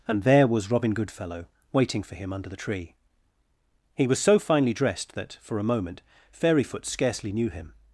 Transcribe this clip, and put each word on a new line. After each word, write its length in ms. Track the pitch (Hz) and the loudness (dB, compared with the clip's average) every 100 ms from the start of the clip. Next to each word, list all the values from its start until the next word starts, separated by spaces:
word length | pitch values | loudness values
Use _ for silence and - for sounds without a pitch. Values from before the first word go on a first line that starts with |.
| - | -2
And 160 | 107 | 0
there 240 | 107 139 131 | 6 6 6
was 240 | 113 98 | 2 0
Robin 220 | 120 117 | 0 0
Goodfellow 520 | 104 104 - 90 85 85 _ _ | -2 -4 -8 -10 -10 -14 _ _
waiting 320 | 139 127 110 | 0 2 -2
for 120 | 92 | -8
him 180 | 98 95 | -10 -8
under 160 | 95 92 | -8 -10
the 100 | |
tree! 400 | 95 - 98 85 _ _ _ _ _ _ _ _ _ _ | -10 -6 -6 -8 _ _ _ _ _ _ _ _ _ _
He 120 | - 131 | -2 2
was 120 | 131 | 4
so 200 | - 208 | 4 4
finely 360 | - 151 127 | 4 2 2
dressed 420 | 107 131 95 - | 2 -2 -2 -10
that, 240 | - 92 - | -10 -12 -16
for 160 | - 110 | -8 -4
a 120 | 104 | -2
moment, 340 | 120 87 90 _ _ _ | -2 -4 -10 _ _ _
Fairyfoot 520 | - 165 160 120 - | -2 2 2 0 -6
scarcely 460 | - - 127 - 104 | -10 -2 -2 -2 -6
knew 180 | 104 117 | -4 -4
him. 260 | 90 80 - _ | -6 -16 -20 _